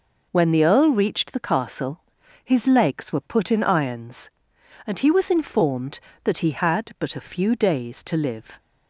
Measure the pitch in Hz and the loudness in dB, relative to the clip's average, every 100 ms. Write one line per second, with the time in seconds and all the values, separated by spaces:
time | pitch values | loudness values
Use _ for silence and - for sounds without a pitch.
0 | _ _ _ 180 170 160 156 220 311 226 | _ _ _ 2 4 4 6 6 4 2
1 | 202 - - 254 - 147 120 - 135 160 | 0 -2 -6 -8 -2 -2 -2 -6 -6 -8
2 | _ _ _ _ - 254 262 262 165 - | _ _ _ _ -2 0 4 4 2 -2
3 | - 147 _ 226 180 220 - 170 139 120 | -6 -6 _ -2 0 0 2 0 0 -6
4 | 117 - - _ _ _ _ - - 202 | -12 -14 -16 _ _ _ _ -14 -8 0
5 | 285 359 370 349 285 226 156 127 131 - | 2 2 2 0 0 0 0 -2 -8 -12
6 | - - - 190 165 135 170 175 - - | -18 -8 -4 -2 -2 0 -2 -2 -4 -8
7 | - 135 - - 196 240 196 143 120 113 | -8 -8 -10 -4 -2 2 0 0 -6 -12
8 | - 165 147 110 - - _ _ | -6 -4 -4 -6 -14 -20 _ _